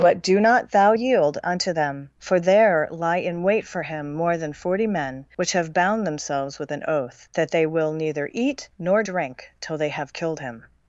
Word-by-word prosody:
But 175 0 +5
do 190 +1 +4
not 230 +3 +4
thou 205 +1 +7
yield 225 - +3
unto 180 +1 -1
them: 140 -3 -3
for 185 -1 +2
there 185 -3 +5
lie 165 +1 -1
in 175 -1 -3
wait 205 +2 +2
for 175 -2 -6
him 150 -1 -8
more 170 +1 0
than 155 -2 -6
forty 185 +8 -1
men, 135 -9 -4
which 180 -1 0
have 170 -4 -1
bound 195 +3 +2
themselves 140 -2 -4
with 150 -1 -9
an 145 - -6
oath, 140 -5 -3
that 165 -3 -1
they 165 -2 +3
will 155 -1 -1
neither 155 -2 -3
eat 265 +4 -3
nor 195 +5 +2
drink 175 - -5
till 155 - -6
they 150 -1 -1
have 145 -1 -7
killed 160 -3 -5
him. 120 -4 -11
165 Hz, 205 wpm, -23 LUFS, 150-185 Hz, -, thou